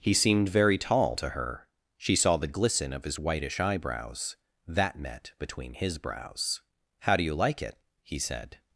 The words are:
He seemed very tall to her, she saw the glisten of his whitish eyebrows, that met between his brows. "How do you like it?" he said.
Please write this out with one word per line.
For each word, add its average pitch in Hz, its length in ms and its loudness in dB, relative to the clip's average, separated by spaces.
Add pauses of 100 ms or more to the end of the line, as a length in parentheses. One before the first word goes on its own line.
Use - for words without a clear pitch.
He 101 140 2
seemed 104 340 6
very 104 300 6
tall 110 380 2
to - 120 -4
her, 60 380 -8 (280)
she - 200 2
saw 87 200 6
the 78 120 0
glisten 78 440 0
of 69 120 -6
his 76 160 -6
whitish 76 420 -2
eyebrows, 64 800 -4 (280)
that 92 320 0
met 65 420 -12
between - 340 -10
his 87 240 -2
brows. - 640 -6 (400)
"How 101 160 4
do 87 80 2
you 78 100 0
like 113 280 0
it?" - 160 -10 (240)
he - 160 -8
said. 58 400 -8 (160)